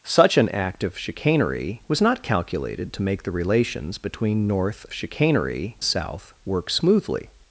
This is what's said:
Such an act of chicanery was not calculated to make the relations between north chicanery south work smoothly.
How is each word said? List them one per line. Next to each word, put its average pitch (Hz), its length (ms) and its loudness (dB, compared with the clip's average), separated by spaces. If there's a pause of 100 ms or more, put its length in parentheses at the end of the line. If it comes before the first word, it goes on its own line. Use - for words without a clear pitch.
Such - 320 6
an 117 140 6
act 95 340 -4
of 95 160 -4
chicanery 101 880 0
was 151 140 -2
not 233 220 2
calculated 87 720 -2
to - 80 -6
make 98 220 -2
the 98 80 -4
relations 90 680 0
between 107 500 -2
north 98 440 -2
chicanery 98 880 -2
south - 520 -6 (100)
work 95 240 -2
smoothly. 165 640 0 (200)